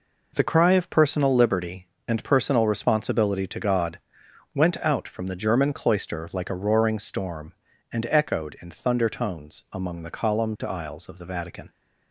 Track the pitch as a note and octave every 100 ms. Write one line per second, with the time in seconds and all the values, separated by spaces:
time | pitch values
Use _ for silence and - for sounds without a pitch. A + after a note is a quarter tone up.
0 | _ _ _ - B2 D#3+ F3 F#3+ - -
1 | D3+ D3 C#3 B2+ A#2 F#2+ F2 F#2 - _
2 | - A2+ - C3+ - C3 A2+ G#2 - A2
3 | A2 A2 G#2 F#2+ F#2+ G#2 G#2 F#2+ E2+ E2
4 | _ _ - - _ C#3 E3 - D#3 B2
5 | - - F#2 F#2 G#2+ A#2+ C#3 C#3+ - G#2
6 | - D#2+ E2 F#2 F2+ F2 G2+ A2 A2 G#2+
7 | - - F#2+ D#2+ D#2 _ _ _ _ A#2
8 | A2+ D3+ - E2+ D#2 - F2 - B2 B2
9 | A2+ - A2+ E2+ D2+ - _ G2 F#2 E2+
10 | E2 - A2+ G#2+ A2+ G#2+ G#2+ F#2 D#2 D2+
11 | - E2+ F2 F2+ E2+ - E2 _ _ _
12 | _